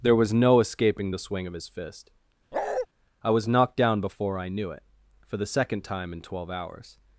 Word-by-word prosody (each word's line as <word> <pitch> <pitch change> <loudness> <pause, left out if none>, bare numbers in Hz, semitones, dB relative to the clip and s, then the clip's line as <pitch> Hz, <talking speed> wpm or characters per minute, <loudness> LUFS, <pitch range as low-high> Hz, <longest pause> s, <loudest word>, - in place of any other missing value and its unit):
There 120 -1 +7
was 115 -1 +3
no 125 +1 +8
escaping 105 -3 +1
the 95 0 -5
swing 95 -2 -6
of 90 - -10
his 85 -1 -9
fist. - - -13 1.1
I 110 - +1
was 115 0 +2
knocked 125 +1 +4
down 115 -5 +4
before 100 0 -4
I 90 0 -6
knew 100 -1 -5
it, - - -14 0.4
for 105 - -7
the 105 - -3
second 115 -3 -1
time 95 -3 -7
in 85 - -11
twelve 90 0 -9
hours. 90 -2 -10
105 Hz, 200 wpm, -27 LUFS, 95-115 Hz, 1.1 s, no